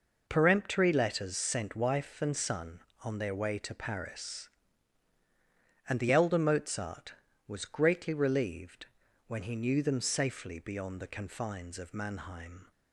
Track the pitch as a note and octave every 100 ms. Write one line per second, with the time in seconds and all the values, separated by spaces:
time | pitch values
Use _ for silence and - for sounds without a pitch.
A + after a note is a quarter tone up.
0 | _ _ _ D#3 E3 G3 - - F#3 D3
1 | A2+ - F#2+ E2+ - B2+ G#2 A2 B2 C#3+
2 | C#3 - D3 C#3+ - G2 E2 F2 _ _
3 | A#2 G#2+ G#2 G2 G#2+ G#2 - A2 - G2
4 | E2 - - - - _ _ _ _ _
5 | _ _ _ _ _ _ _ _ - B2+
6 | B2 C#3 E3+ F3 D3+ D3+ - - E2+ -
7 | - - _ _ - G2+ - - D#3 F3
8 | - D3+ C#3 C3+ A2 E2 F2 - - _
9 | _ _ _ A2+ F#2+ A2+ A#2+ C#3 D3 C3
10 | - - C3+ - F#2+ E2 G#2+ G2+ F#2+ F#2
11 | F#2 - G2 - A2+ G2 F2 F2 F2 G#2+
12 | G#2 G2+ F#2+ F2 E2+ F2 - _ _